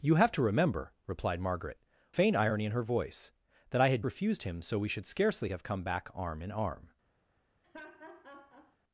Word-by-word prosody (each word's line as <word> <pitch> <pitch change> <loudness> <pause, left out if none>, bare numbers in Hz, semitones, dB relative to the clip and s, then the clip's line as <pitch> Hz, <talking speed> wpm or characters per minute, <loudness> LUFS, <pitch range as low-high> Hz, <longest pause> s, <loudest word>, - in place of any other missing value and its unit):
"You 160 +3 +6
have 230 +8 +7
to 145 - 0
remember," 110 -5 +2
replied 85 -1 -3
Margaret, 90 -1 -4 0.4
faint 200 +5 +6
irony 105 0 +3
in 105 - -2
her 120 +2 0
voice, 120 0 -2 0.4
"that 125 - +4
I 135 - +8
had 130 -5 +1
refused 210 0 -1
him, 85 -3 -6
so 105 +6 0
we 105 +1 -1
should 105 -2 -3
scarcely 195 - +2
have 95 -2 -7
come 100 -3 -4
back 90 0 -3
arm 85 -3 -6
in 100 - -8
arm. 110 0 -5
105 Hz, 175 wpm, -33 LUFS, 95-130 Hz, 0.4 s, I